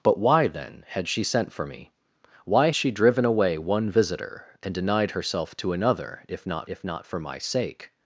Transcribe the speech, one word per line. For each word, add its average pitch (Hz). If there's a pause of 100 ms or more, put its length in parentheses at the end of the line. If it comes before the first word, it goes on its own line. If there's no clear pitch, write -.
But 107
why, 131
then, 76
had 92
she -
sent 113
for -
me? 69 (540)
Why 131
she 135
driven 120
away 101
one 101
visitor 98 (160)
and 95
denied 98
herself 85
to 92
another 92
if -
not 82
if -
not 85
for 90
my 71
sake? - (140)